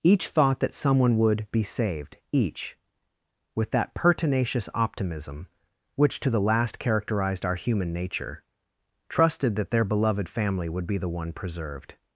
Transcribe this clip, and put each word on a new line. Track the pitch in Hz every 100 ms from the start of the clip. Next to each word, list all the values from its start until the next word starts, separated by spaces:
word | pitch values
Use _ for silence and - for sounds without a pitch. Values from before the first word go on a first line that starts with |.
Each | 170 196 -
thought | - 139 135
that | -
someone | - 143 135 123 113
would | 110 107 107
be | 113
saved; | 107 - 110 78 71 - _
each, | 143 92 - - - _ _ _ _ _ _ _
with | - 110
that | 123 -
pertinacious | - 175 170 151 135 123 123 -
optimism, | - 113 - 92 78 71 73 85 _ _ _ _
which | - 143 -
to | 131
the | 113
last | 101 113 117 -
characterized | 127 107 - 104 95 92
our | 92
human | 87 - 110 87
nature, | 85 90 - 62 78 _ _ _ _ _ _ _
trusted | - 160 - 123 104
that | 101
their | 117
beloved | 101 107 110 104 90
family | - 104 95 85
would | 87 87
be | 98
the | 90
one | 85 82
preserved. | - 90 82 78 69 - - _